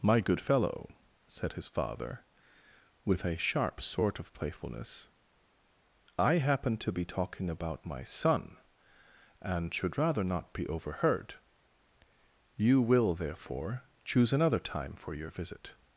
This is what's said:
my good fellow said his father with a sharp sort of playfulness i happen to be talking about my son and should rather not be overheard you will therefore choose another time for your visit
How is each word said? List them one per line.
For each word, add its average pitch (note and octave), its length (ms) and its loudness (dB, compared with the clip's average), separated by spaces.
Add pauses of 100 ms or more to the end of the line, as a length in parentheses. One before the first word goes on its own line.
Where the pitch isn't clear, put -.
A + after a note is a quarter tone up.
my A2+ 160 6
good F#2+ 220 2
fellow - 480 0 (380)
said - 260 -6
his - 140 -8
father A#1 580 -4 (800)
with F#2+ 220 2
a E2 100 2
sharp - 460 -2
sort - 360 0
of - 140 -12
playfulness - 800 -8 (1080)
i C3+ 200 4
happen C3 400 2
to G#2+ 140 -2
be F2+ 120 0
talking F2+ 460 -2
about D#2+ 380 -6
my C2+ 180 -6
son - 540 -2 (840)
and E2+ 320 -2
should - 240 -2
rather D3 240 0
not F#2 320 -2
be - 140 -4
overheard E2 680 -2 (1160)
you B2 260 6
will A#2 360 4
therefore D#2+ 720 -6 (180)
choose A#2+ 280 4
another C#3 280 4
time C#2+ 340 -6
for - 220 -10
your D#2 160 -8
visit - 420 -8 (240)